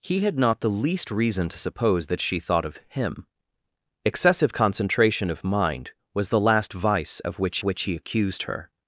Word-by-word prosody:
He 190 +1 -2
had 205 -7 0
not 115 -4 +2
the 115 - +1
least 145 - -2
reason 105 -5 0
to - - -8
suppose 85 -4 0
that 90 - -2
she 90 - 0
thought 85 -1 0
of 75 - -10
him - - -5 0.8
excessive 175 -7 +5
concentration 110 -1 +2
of 80 -1 -6
mind 95 -9 -1 0.2
was 100 -2 -2
the 110 - +3
last 110 0 +3
vice 100 -4 0
of - - -7
which 95 -2 -1
which 100 -2 -2
he 95 - -2
accused 100 +3 -2
her. - - -8
100 Hz, 185 wpm, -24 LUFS, 90-115 Hz, 0.8 s, excessive